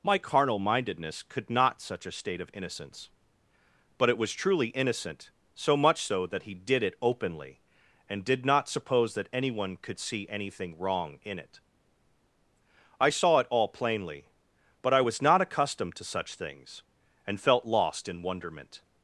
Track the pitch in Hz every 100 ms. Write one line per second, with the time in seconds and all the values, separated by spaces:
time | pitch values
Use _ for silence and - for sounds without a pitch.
0 | - 196 - 139 139 104 98 120 117 82
1 | 80 - - - 104 120 127 - - 110
2 | 92 - 104 90 85 101 87 - 69 -
3 | - _ _ _ _ _ _ _ _ _
4 | 123 117 110 - 190 185 117 135 131 113
5 | - 76 - _ _ - - 147 151 165
6 | - 98 90 98 - 92 98 131 101 -
7 | 123 123 98 80 67 - _ _ _ _
8 | _ 101 95 131 131 143 - 151 - 127
9 | 113 107 95 127 131 110 95 92 - -
10 | - 110 98 104 98 - 92 80 95 92
11 | 80 69 104 92 71 - _ _ _ _
12 | _ _ _ _ _ _ _ _ _ _
13 | 139 - 180 156 120 120 107 - 120 110
14 | 90 73 _ _ _ _ _ _ 127 135
15 | 123 - 143 175 185 - 143 - 90 -
16 | 95 92 - - 82 69 - - _ _
17 | _ _ - 98 143 123 113 110 82 -
18 | - 87 90 92 85 78 69 - _ _